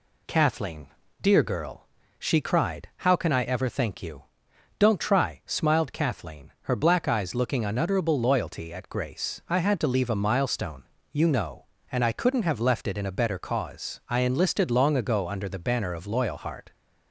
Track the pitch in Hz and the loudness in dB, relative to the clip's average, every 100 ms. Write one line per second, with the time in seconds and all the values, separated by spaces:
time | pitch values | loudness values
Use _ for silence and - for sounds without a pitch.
0 | _ _ - 160 143 - 98 78 69 _ | _ _ -2 4 4 2 -6 -6 -14 _
1 | _ _ 190 190 98 90 76 - _ _ | _ _ 4 4 4 -4 -6 -10 _ _
2 | _ _ - 160 - 175 104 80 - _ | _ _ 0 0 2 0 0 -4 -12 _
3 | 180 185 160 131 123 127 127 - 113 - | 2 2 2 0 0 -2 -2 0 -2 -2
4 | 85 71 - _ _ _ _ _ 214 202 | -10 -10 -18 _ _ _ _ _ 4 4
5 | - 196 92 78 - - 151 160 151 - | 2 2 2 -4 -8 -2 2 2 0 -2
6 | 143 - 82 76 64 _ - 120 156 175 | -2 -2 -10 -12 -18 _ -4 2 2 2
7 | - 113 92 123 123 131 104 110 170 190 | 2 -2 -2 -2 0 0 0 0 0 0
8 | 165 143 120 135 80 - 82 87 - 107 | 0 2 2 2 0 -6 -8 -10 -6 -6
9 | 78 - - - - 175 180 190 139 131 | -6 -6 -10 -10 -4 0 0 0 2 2
10 | 117 104 104 123 139 - 87 67 - _ | 0 0 2 2 0 -2 -6 -8 -18 _
11 | _ 143 165 131 78 - _ _ _ 127 | _ 0 2 2 -2 -8 _ _ _ 0
12 | 117 - 247 269 175 110 120 120 - 95 | 0 2 0 2 -2 0 0 0 -2 -4
13 | 98 98 117 92 - 117 82 65 - - | -4 -2 -2 -2 -4 -4 -4 -10 -12 -14
14 | - 123 127 131 180 - 151 120 143 143 | -4 -2 0 2 0 0 2 4 4 2
15 | 107 107 87 98 98 92 104 120 95 82 | 0 0 0 -4 -4 -4 -2 -2 -2 -4
16 | 95 117 113 73 87 65 - _ _ _ | -4 -2 -2 -4 -8 -10 -16 _ _ _
17 | _ | _